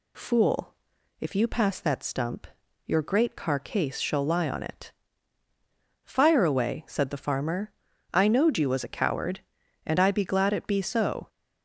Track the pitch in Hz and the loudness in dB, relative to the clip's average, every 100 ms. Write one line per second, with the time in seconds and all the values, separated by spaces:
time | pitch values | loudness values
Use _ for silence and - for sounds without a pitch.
0 | _ - - 240 175 - - _ _ _ | _ -18 -2 2 4 2 -2 _ _ _
1 | _ _ - 190 226 - 202 - 165 139 | _ _ -4 0 0 2 2 2 -2 -2
2 | - - 120 123 - _ _ _ - 160 | -4 -4 -4 -4 -12 _ _ _ -2 0
3 | 151 202 240 - - 143 - 208 143 - | 2 0 0 -2 -2 -2 -2 -2 -2 -4
4 | - 147 143 175 156 71 - - - _ | -2 -2 0 0 -2 -4 -6 -10 -20 _
5 | _ _ _ _ _ _ _ _ _ _ | _ _ _ _ _ _ _ _ _ _
6 | _ - 302 311 170 131 117 135 - - | _ 2 4 6 4 2 0 -4 -6 -2
7 | 139 139 - 135 151 180 214 _ _ _ | -2 -2 -2 -2 -2 -4 -6 _ _ _
8 | _ - 208 233 320 226 135 131 - - | _ 2 4 4 2 2 0 -2 -4 -4
9 | 131 - - 190 _ _ _ _ - 160 | -2 -2 -4 -6 _ _ _ _ -2 2
10 | 190 196 190 190 196 202 - 196 190 233 | 2 0 -2 0 0 -2 -2 -2 0 -2
11 | 175 - - _ _ _ | -2 -4 -10 _ _ _